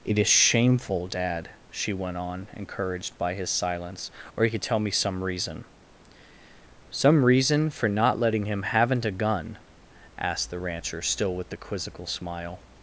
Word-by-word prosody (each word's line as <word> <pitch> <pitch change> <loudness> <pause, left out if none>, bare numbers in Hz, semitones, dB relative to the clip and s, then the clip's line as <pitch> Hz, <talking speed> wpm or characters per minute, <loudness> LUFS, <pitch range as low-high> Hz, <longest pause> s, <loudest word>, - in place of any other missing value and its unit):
"It 105 - -1
is 105 - +3
shameful, 115 -7 +5
Dad," 90 -3 -4 0.2
she 105 - -3
went 90 -2 -6
on, 90 +2 -7
encouraged 95 -2 -6
by 90 0 -2
his 95 -1 -5
silence, 90 +1 -3 0.2
"or - - +1
you 115 - +4
could 110 -3 -4
tell 110 -3 0
me 105 -1 -2
some 95 -1 0
reason." 90 -1 -4 1.2
"Some 145 0 +5
reason 130 +5 +5
for 125 -6 -1
not 105 +3 +2
letting 110 -3 +1
him 100 -2 -4
haven't 120 +4 +2
a 110 - 0
gun?" 100 -3 -3 0.6
asked - - -2
the 90 - -6
rancher, 90 -2 -6
still 95 -3 0
with 90 0 -7
the - - -9
quizzical - - -8
smile. 85 0 -7
100 Hz, 165 wpm, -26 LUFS, 90-115 Hz, 1.2 s, shameful